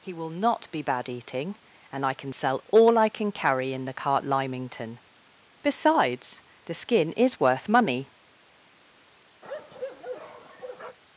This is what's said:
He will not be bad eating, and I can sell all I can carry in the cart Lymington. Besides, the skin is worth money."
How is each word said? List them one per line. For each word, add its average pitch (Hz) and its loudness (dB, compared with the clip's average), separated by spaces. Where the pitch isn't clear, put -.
He 185 -12
will 165 -8
not 202 0
be 156 -4
bad 127 -2
eating, 131 -8
and 139 -4
I 135 0
can 139 -10
sell 135 -2
all 226 8
I 220 6
can 208 -4
carry 131 0
in 131 -6
the 131 -6
cart - 0
Lymington. 127 -4
Besides, 269 0
the 170 -6
skin 165 2
is 254 2
worth 131 2
money." 175 2